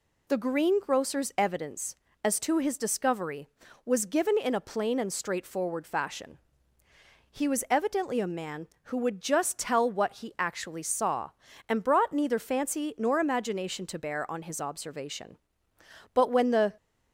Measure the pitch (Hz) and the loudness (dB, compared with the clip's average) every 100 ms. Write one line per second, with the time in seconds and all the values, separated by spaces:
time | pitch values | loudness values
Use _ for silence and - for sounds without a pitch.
0 | _ _ _ 269 247 269 330 392 - 262 | _ _ _ -2 0 2 4 2 4 2
1 | 269 277 269 - 202 175 151 - - - | 2 -2 -2 0 0 0 -6 -8 -10 -12
2 | _ _ 214 208 - 320 285 254 220 - | _ _ -2 0 0 2 0 -2 -4 0
3 | 262 220 165 143 151 _ - - - 254 | 0 0 -4 -8 -12 _ -20 -16 0 0
4 | 202 302 330 427 254 220 - 226 220 254 | 2 2 2 2 2 -2 -2 -2 0 0
5 | 202 - - 185 - 190 180 165 156 160 | -2 -4 -4 -4 -4 -4 -2 -4 -2 -2
6 | 143 - - - _ _ _ _ _ _ | -2 -8 -14 -20 _ _ _ _ _ _
7 | - _ _ - 285 262 - 269 403 392 | -20 _ _ -4 0 0 2 2 2 -2
8 | 370 247 185 170 160 151 - _ - 254 | -2 -2 -2 -4 -8 -10 -12 _ -6 -2
9 | 247 196 - 294 - - - 240 240 196 | -2 -2 2 2 2 -4 2 4 4 2
10 | 202 - 226 - 175 - 180 160 156 - | 0 -2 -14 -4 -4 -4 -10 -8 -6 0
11 | 202 135 - _ - - - 226 240 311 | 0 0 -6 _ -20 -20 -2 0 4 4
12 | 453 294 285 226 - 262 285 311 302 - | 4 0 0 0 0 -2 0 -2 -4 -2
13 | 226 294 311 247 226 196 185 - 185 165 | 0 2 2 0 -2 -4 -4 -6 -8 -6
14 | 151 147 147 165 165 156 143 - 156 147 | -4 -4 -4 -6 -8 -6 -6 -8 -10 -8
15 | 139 - - - _ _ _ _ - - | -8 -10 -14 -20 _ _ _ _ -20 -20
16 | - - 247 247 247 233 208 - _ _ | 0 4 6 6 6 6 4 0 _ _
17 | _ | _